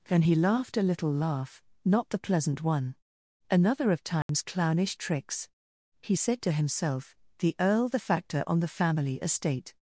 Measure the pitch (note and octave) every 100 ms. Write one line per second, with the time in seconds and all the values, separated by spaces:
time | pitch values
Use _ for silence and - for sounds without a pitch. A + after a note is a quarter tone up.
0 | - F3 E3 D#3+ F3+ A#3 B3+ A3+ F#3+ F3
1 | D#3 C#3+ D#3+ C#3 C3 - _ - F#3 G#3
2 | - G3+ - F3 D3 C#3 D#3+ D3+ B2+ -
3 | _ _ _ _ _ F3+ F#3 C4+ B3+ E3+
4 | - E3 - D3+ - F#3 E3 E3 G3 -
5 | - D3 - - - _ _ _ _ _
6 | - F#3 - A#3+ F#3 D3+ D3 - D#3+ C3
7 | - _ - _ E3 - F#3 G#3+ A#3+ A#3+
8 | - F3 - D3 - E3+ E3 - E3+ D#3
9 | C#3 C3 D3+ - D#3 B2+ - _ _